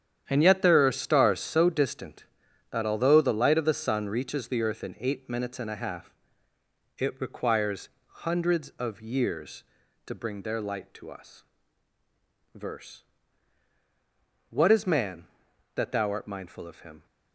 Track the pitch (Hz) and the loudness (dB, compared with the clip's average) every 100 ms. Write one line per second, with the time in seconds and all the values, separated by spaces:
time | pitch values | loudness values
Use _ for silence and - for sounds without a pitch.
0 | _ _ - 139 165 190 180 160 135 - | _ _ 0 4 4 6 6 6 4 0
1 | - 147 117 92 - 156 175 151 135 - | 2 4 4 2 -2 2 2 2 -2 -2
2 | 82 - - _ _ _ _ 117 107 107 | -14 -16 -20 _ _ _ _ -4 -2 2
3 | 131 156 131 107 127 160 151 - - 107 | 6 6 6 2 2 2 0 -2 -2 -2
4 | 104 113 131 143 - 120 110 104 95 90 | -2 -4 -4 -6 -4 -2 -2 -4 -10 -4
5 | 123 135 - 120 123 - 110 104 110 87 | -4 -4 -4 -4 -4 -6 -8 -6 -6 -8
6 | - _ _ _ _ _ _ _ _ - | -12 _ _ _ _ _ _ _ _ -6
7 | 135 135 131 - 123 110 104 98 - _ | -6 -4 -10 -4 0 0 0 -6 -12 _
8 | _ - 165 175 170 170 135 - 123 104 | _ -10 -4 0 0 0 -4 -8 -8 -6
9 | 110 131 113 80 76 - _ _ _ _ | -6 0 0 -2 -10 -16 _ _ _ _
10 | - 101 117 101 101 113 104 101 - - | -12 -8 -6 -6 -6 -6 -4 -8 -10 -16
11 | 82 71 - - _ _ _ _ _ _ | -14 -14 -18 -20 _ _ _ _ _ _
12 | _ _ _ _ _ 104 98 76 - - | _ _ _ _ _ -10 -8 -8 -14 -20
13 | _ _ _ _ _ _ _ _ _ _ | _ _ _ _ _ _ _ _ _ _
14 | _ _ _ _ _ 117 175 220 185 151 | _ _ _ _ _ 2 4 4 4 0
15 | 101 85 87 _ _ _ _ - 113 120 | 0 -8 -18 _ _ _ _ -6 -2 0
16 | 107 101 - 98 92 - 85 - 82 78 | 0 -2 -6 -10 -10 -12 -14 -14 -18 -20
17 | _ _ _ | _ _ _